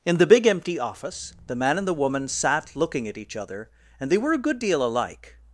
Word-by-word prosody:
In 170 0 +1
the 175 - +7
big 230 +5 +8
empty 175 -4 +1
office 95 -7 -8
the 125 - -7
man 130 +3 +1
and 195 0 -3
the 185 - +1
woman 135 -3 -2
sat 150 +3 0
looking 145 -5 -3
at 105 - -10
each 105 +1 -12
other 105 0 -10 0.3
and 135 - -6
they 185 - +6
were 295 +9 0
a 310 -4 -2
good 305 -4 -1
deal 200 - 0
alike. 120 - -4
140 Hz, 240 wpm, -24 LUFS, 120-185 Hz, 0.3 s, big